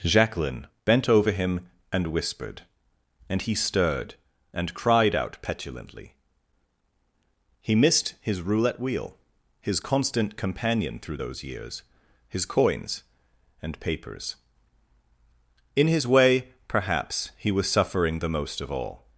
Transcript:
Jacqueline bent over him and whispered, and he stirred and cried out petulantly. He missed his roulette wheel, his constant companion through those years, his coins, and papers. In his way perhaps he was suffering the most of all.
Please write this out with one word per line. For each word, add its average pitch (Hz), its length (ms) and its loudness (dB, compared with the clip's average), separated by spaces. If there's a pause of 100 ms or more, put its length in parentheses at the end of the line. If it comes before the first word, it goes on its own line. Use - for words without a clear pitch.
Jacqueline 85 640 0 (180)
bent 123 220 2
over 107 240 6
him 90 300 -2 (300)
and 90 160 0
whispered, 78 560 -6 (680)
and 95 120 -2
he 110 140 -2
stirred 73 600 0 (380)
and 87 200 -4
cried 113 420 2
out 60 260 -4
petulantly. - 720 -10 (1500)
He 110 140 0
missed 147 460 4
his 98 200 -4
roulette 107 380 0
wheel, 113 380 -6 (440)
his 101 180 -2
constant 123 560 -2
companion 92 640 -2
through 76 180 -8
those 64 280 -8
years, 60 400 -12 (460)
his - 160 -6
coins, 85 580 0 (580)
and 80 200 -8
papers. - 560 -6 (1400)
In 151 140 6
his 156 180 2
way 127 420 6 (200)
perhaps - 680 -2
he 107 140 -2
was 98 180 2
suffering 87 500 2
the 85 100 -2
most 73 320 -4
of 71 100 -8
all. 62 340 -6 (120)